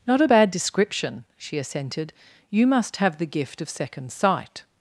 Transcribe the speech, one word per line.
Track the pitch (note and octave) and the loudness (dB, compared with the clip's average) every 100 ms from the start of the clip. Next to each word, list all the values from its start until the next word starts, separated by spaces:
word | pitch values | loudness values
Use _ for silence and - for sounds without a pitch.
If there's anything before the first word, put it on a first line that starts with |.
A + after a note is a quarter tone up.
| - | 0
"Not | C4 | 2
a | |
bad | D#4 A3+ G#3+ | 6 6 6
description," | F3+ - - G#3 - C#3 A2 A2 _ | 2 -4 0 -2 -2 -6 -8 -16 _
she | - D3+ | -8 -8
assented; | C3+ D3 C3+ - D#3 _ - _ _ | -6 -8 -6 -8 -8 _ -20 _ _
"you | G3+ B3+ | 2 4
must | C4 G3+ - | 2 0 0
have | G3 D3+ | 0 0
the | |
gift | E3 D#3 C3 - | -4 -4 -6 -8
of | D#3+ | -12
second | - C#3+ - C3 | -8 -8 -8 -12
sight." | - G3 E3+ G#2+ - _ _ | 0 0 0 -6 -20 _ _